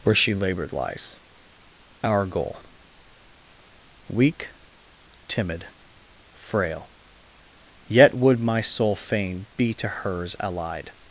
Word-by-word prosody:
where 110 - +4
she 110 - +7
labored 95 -3 -3
lies - - -4 0.9
our 100 -3 +2
goal: 95 - -6 1.5
Weak, 135 +8 +1 0.8
timid, 85 -1 -3 0.7
frail, - - -3 1.0
yet - - +8
would 125 -1 +4
my 115 0 +1
soul 105 -1 +2
Fain 95 -2 -4
be 120 -3 +1
to - - -2
hers 90 -3 -5
allied. 85 -5 -7
100 Hz, 95 wpm, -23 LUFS, 90-115 Hz, 1.5 s, yet